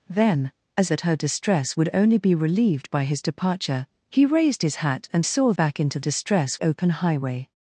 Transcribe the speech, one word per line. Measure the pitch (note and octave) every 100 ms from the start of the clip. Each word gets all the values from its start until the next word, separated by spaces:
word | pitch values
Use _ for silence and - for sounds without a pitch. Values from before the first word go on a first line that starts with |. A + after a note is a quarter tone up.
| _
Then, | F#3 A3 D3+ C3+ _ _ -
as | F#3+
that | D3+
her | E3+ D#3+
distress | D3 - - F3 B2+ -
would | D#3
only | - G#3+ A3+
be | F#3+
relieved | E3+ D#3 F#3 A#3 C#3+ -
by | D3
his | C#3 D3
departure, | - - F#3 F3+ - C3 C3 _ _
he | C4+ C#4
raised | D#4+ D#4 A#3+
his | E3 -
hat | D#3 C3 -
and | E3+
saw | D#3+ - C4
back | F3+ D3+ -
into | D3 C#3+
distress | D3 - - G3 C3+ -
open | E3+ D3 F3+
highway. | D#3 F3 D3 C3+ B2 C3 _